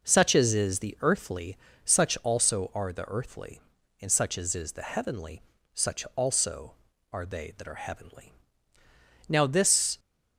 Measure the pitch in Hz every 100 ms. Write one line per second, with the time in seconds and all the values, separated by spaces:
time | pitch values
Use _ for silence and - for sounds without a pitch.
0 | - - 175 160 120 107 101 95 107 -
1 | 139 196 - 90 87 - - _ - -
2 | 165 - 117 120 - 104 92 104 95 90
3 | - 104 135 - 50 - _ _ _ _
4 | 98 - 110 - 85 90 80 - - -
5 | 240 117 80 82 _ _ _ - - -
6 | - - 131 - - 76 78 - _ _
7 | _ 98 90 90 78 - 80 76 - -
8 | - - - _ _ _ _ _ _ _
9 | _ _ - 151 143 160 196 - - -
10 | _ _ _